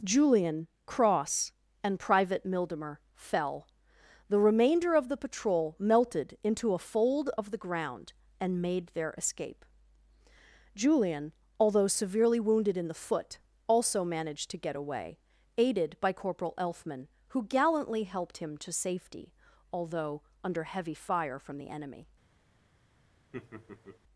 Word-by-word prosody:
Julian, 200 - +4 0.2
Cross, 200 - +3 0.3
and 195 -3 -1
Private 190 -1 +3
Mildemer 170 -5 -4 0.2
fell; - - -3 0.6
the 205 0 +4
remainder 255 +12 +6
of 295 -4 +4
the 280 - -2
patrol 175 - -1
melted 230 +4 +2
into 215 0 +1
a 180 - -1
fold 255 - +1
of 210 -2 -5
the 230 - -4
ground 165 - -6 0.3
and 185 -1 -1
made 175 0 -2
their 160 -2 -3
escape. - - -4 1.1
Julian, 200 - +2 0.3
although 210 -2 +5
severely 220 +4 +3
wounded 220 -3 +2
in 175 -2 -3
the 165 - -8
foot, - - -4 0.3
also 225 -3 +4
managed 160 -3 -4
to 190 - -10
get 155 -4 -4
away, 145 +3 -7 0.4
aided 230 - +2
by 190 -1 +2
Corporal 180 -3 -5
Elfman, 170 -7 -6 0.2
who 260 -4 -3
gallantly 270 -2 +2
helped 185 -4 -6
him 150 -3 -9
to 175 - -11
safety, 180 0 -5 0.4
although 160 -4 -5 0.2
under 180 -4 -3
heavy 165 -1 -7
fire 160 -6 -2
from 140 0 -13
the 145 - -13
enemy. 145 - -13
185 Hz, 125 wpm, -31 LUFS, 165-220 Hz, 1.1 s, remainder